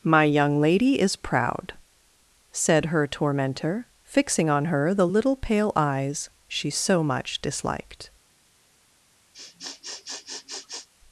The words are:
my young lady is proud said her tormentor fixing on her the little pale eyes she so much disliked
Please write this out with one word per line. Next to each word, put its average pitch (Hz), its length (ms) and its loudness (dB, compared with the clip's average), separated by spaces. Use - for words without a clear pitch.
my 160 200 6
young 147 360 4
lady 196 400 4
is 196 160 2
proud - 580 -2
said 160 340 2
her 156 200 0
tormentor 143 840 -2
fixing 196 460 0
on 143 160 2
her 165 300 0
the 190 120 4
little 220 300 2
pale 214 400 0
eyes 139 540 -2
she - 220 -6
so 170 340 0
much 127 380 -4
disliked - 680 -6